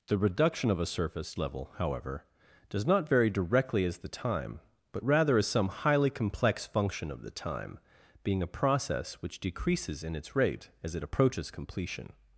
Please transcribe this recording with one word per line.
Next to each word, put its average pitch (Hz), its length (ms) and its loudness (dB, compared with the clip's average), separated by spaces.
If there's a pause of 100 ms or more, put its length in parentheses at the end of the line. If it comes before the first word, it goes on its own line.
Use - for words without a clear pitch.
The 107 100 4
reduction 107 520 2
of 92 100 4
a 85 60 2
surface 82 520 -4
level, 69 380 -4
however, 69 500 -4 (440)
does 101 160 -2
not 175 240 2
vary 120 200 6
directly 98 560 2
as 87 120 -2
the 80 100 -12
time, 71 520 -4 (320)
but 98 140 -8
rather 147 340 4
as 104 100 4
some 101 220 2
highly 143 420 2
complex - 560 0
function 95 440 -2
of 58 120 -8
the 53 80 -10
time, 52 480 -8 (440)
being 95 200 2
a 85 40 -2
process 131 680 -2
which - 260 -10
decreases 95 640 -2
in 80 120 -4
its - 200 -10
rate 101 340 0 (140)
as 82 120 -6
it 76 80 -4
approaches 123 480 0
completion. - 640 -8 (240)